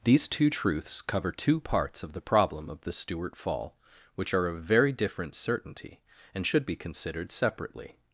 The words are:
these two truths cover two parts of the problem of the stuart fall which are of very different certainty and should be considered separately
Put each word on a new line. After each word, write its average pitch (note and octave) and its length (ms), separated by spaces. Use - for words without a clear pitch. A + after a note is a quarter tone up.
these A#2+ 240
two D3+ 220
truths - 540
cover F#2 280
two D#3 300
parts - 440
of D#2 100
the - 80
problem E2 480
of D#2+ 120
the - 100
stuart F2 440
fall C2 400
which F#2+ 180
are F2+ 120
of E2+ 160
very A#2 320
different F#2 420
certainty - 640
and F#2 120
should D3 180
be F2+ 120
considered E2 560
separately - 680